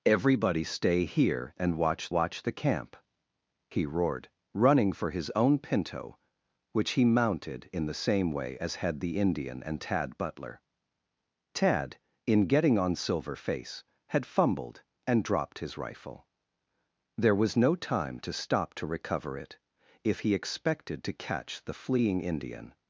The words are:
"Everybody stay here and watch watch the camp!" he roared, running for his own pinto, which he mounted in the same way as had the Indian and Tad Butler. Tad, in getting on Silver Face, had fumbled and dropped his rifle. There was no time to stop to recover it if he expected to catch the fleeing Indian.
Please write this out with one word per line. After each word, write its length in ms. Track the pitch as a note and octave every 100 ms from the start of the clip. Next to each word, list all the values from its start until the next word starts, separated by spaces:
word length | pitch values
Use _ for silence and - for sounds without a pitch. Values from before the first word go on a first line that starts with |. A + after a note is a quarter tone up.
"Everybody 580 | - G#2+ C3 B2+ F#2+ E2
stay 420 | D#2 - G2 F2
here 480 | F2+ - A#2 C2 B1+ -
and 200 | F2+ D#2+
watch 320 | D#2+ D#2+ -
watch 300 | E2+ E2 -
the 120 | -
camp!" 440 | - D3 E2 A1+ - _ _ _ _ _ _ _
he 160 | -
roared, 440 | D2+ D#2+ F2 B1+ - _ _
running 400 | G2 B2+ C#3+ G2+
for 180 | - E2
his 180 | E2 D2+
own 240 | G#2+ B2 C#3+
pinto, 600 | - A2+ E2+ C2 A#1 - _ _ _ _ _
which 200 | G#2+ G#2+
he 120 | -
mounted 680 | A#2+ A#2+ A#2 E2+ - C2 -
in 140 | E2+ D2+
the 140 | D2
same 300 | - G2+ F2+
way 260 | C#2+ B1+ C2
as 180 | E2+ -
had 240 | F2+ D2+
the 180 | E2+ F2
Indian 420 | G2 D#2 C2 C2
and 160 | C#2+ D#2
Tad 360 | - F2+ C#2 -
Butler. 440 | E2+ - B1+ A#1 _ _ _ _ _ _ _ _ _
Tad, 440 | - F#3+ F#2+ C2 - _ _ -
in 200 | G#2+ F2+
getting 320 | C#3 D#3 G#2+
on 160 | F2+
Silver 400 | F2 - E2+ D2
Face, 480 | C2+ - C#2 A#1+ - _ _ _
had 160 | C#3+
fumbled 580 | B2 - D#3 D2+ B1 - _ _
and 200 | - A#2+
dropped 340 | - F#2 C#2+ -
his 180 | D#2 -
rifle. 500 | A#1+ - - A#1 _ _ _ _ _ _ _ _ _ -
There 180 | A2
was 220 | G2+ G#2+ A#2+
no 180 | B2+
time 460 | F3 - A2+ C#2+ B1
to 100 | -
stop 420 | - - A#2 F2
to 120 | - E2
recover 500 | D#2+ - D#2+ C#2+ C2+
it 200 | - - _ _ _ _
if 160 | A2 G2
he 120 | A2
expected 680 | F#2+ - - E3 D#3+ - D2
to 100 | -
catch 520 | - - D2 - -
the 80 | -
fleeing 480 | - - B2+ A2+ F#2
Indian. 520 | F2+ D#2 B1+ A#1 A#1 _